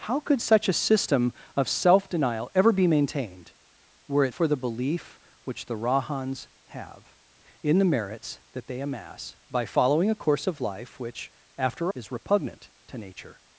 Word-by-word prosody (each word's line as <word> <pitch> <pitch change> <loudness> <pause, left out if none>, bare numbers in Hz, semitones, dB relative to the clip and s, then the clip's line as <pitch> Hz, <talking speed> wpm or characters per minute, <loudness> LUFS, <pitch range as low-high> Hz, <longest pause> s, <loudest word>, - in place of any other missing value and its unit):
How 255 +6 0
could 285 -4 +1
such 220 -2 +4
a 190 - +3
system 140 - +3 0.2
of 135 -2 +1
self 190 +2 +5
denial 130 -11 -2
ever 195 +5 +6
be 190 -3 +3
maintained, 135 - -1 0.6
were 140 0 +3
it 130 - -2
for 165 +7 0
the 150 -2 +1
belief 130 +6 -4 0.3
which - - -7
the 120 - -6
Rahans 130 +3 -2 0.2
have - - -15 0.5
in 150 +4 +3
the 195 - +5
merits 110 - -3
that 125 -2 -10
they 130 0 -6
amass 140 -5 -8
by - - -1
following 155 +11 +3
a - - +2
course 150 -8 0
of 180 -6 -2
life 110 +6 -7
which, 120 -1 -8 0.2
after 140 +8 -2
is 120 -2 -11
repugnant 190 - -2 0.2
to - - -13
Nature? 95 -5 -14
140 Hz, 170 wpm, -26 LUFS, 125-180 Hz, 0.6 s, ever